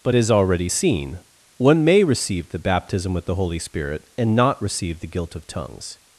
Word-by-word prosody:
But 125 -1 +1
as 120 -2 +3
already 95 -4 +2
seen, 70 -6 -1 0.4
one 150 +5 +5
may 185 +6 +7
receive 100 - -1
the - - -8
baptism 95 +1 -2
with 85 -1 -5
the 95 - -3
Holy 85 -3 -3
Spirit 75 -3 -7
and 115 -3 +1
not 125 0 +3
receive 95 -5 -4
the - - -10
gilt 85 +1 -8
of 80 - -13
tongues. - - -11
95 Hz, 195 wpm, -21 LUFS, 85-120 Hz, 0.4 s, may